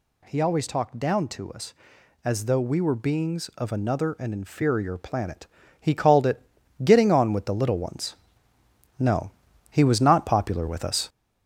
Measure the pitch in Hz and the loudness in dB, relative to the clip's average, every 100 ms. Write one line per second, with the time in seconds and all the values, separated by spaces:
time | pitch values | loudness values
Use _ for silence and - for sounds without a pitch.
0 | _ _ - 143 160 165 - 139 117 120 | _ _ -8 -2 0 -2 -2 -6 -6 -6
1 | 139 208 139 - 95 - - _ - _ | -2 -2 -4 -8 -12 -12 -16 _ -20 _
2 | _ _ 120 110 107 131 120 156 170 120 | _ _ -4 -4 0 0 0 -2 0 -2
3 | 139 156 160 170 - - 117 104 104 139 | -2 -2 -4 -6 -10 -8 -6 -4 -2 -2
4 | 160 - 123 104 98 - 156 117 95 90 | -4 -4 -8 -8 -10 -4 0 0 -4 -8
5 | - 131 95 - - _ _ _ - 147 | -6 -6 -6 -10 -20 _ _ _ -4 2
6 | 151 147 131 - _ _ _ _ 131 233 | 6 6 4 -4 _ _ _ _ 6 6
7 | 220 151 113 101 - 101 127 92 85 - | 6 4 4 0 -2 -2 -2 -2 -4 -10
8 | - - _ _ _ _ _ _ _ - | -14 -14 _ _ _ _ _ _ _ -2
9 | 131 92 87 _ _ _ _ - 139 110 | 0 0 -4 _ _ _ _ 2 4 4
10 | 131 139 - 110 95 85 82 82 90 - | 4 4 2 0 0 -4 -4 -6 -6 -6
11 | - _ _ _ | -8 _ _ _